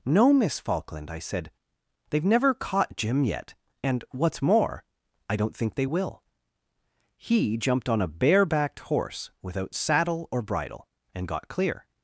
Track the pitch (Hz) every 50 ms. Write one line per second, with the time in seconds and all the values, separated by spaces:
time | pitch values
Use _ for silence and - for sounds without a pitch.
0 | _ 127 151 196 233 277 285 277 233 147 - - _ - 92 80 - - - 78
1 | 76 73 80 82 - - - 90 80 78 _ _ _ _ _ _ _ _ _ _
2 | _ _ - 151 151 196 214 240 254 277 254 _ - - - 196 - - - -
3 | - 107 123 143 143 107 76 - - - - _ _ _ _ _ - 139 127 120
4 | - _ - 127 160 165 - - 139 151 202 226 - - - - _ _ _ _
5 | _ _ _ _ _ - 107 101 104 113 - - 117 110 - - 135 131 147 180
6 | 190 143 - - _ _ _ _ _ _ _ _ _ _ _ _ _ _ _ _
7 | _ _ _ _ - - 233 226 147 104 110 117 - 135 127 127 - 123 117 107
8 | 95 82 76 82 123 139 180 202 202 160 156 151 147 143 _ - - - 156 120
9 | - - - - - - _ _ - 92 85 95 95 - - - - - 151 156
10 | 170 175 170 165 165 _ - 123 110 - 104 82 73 - 53 - - _ _ _
11 | _ _ _ 90 90 85 82 76 - _ - - 190 170 - - _ _ _ _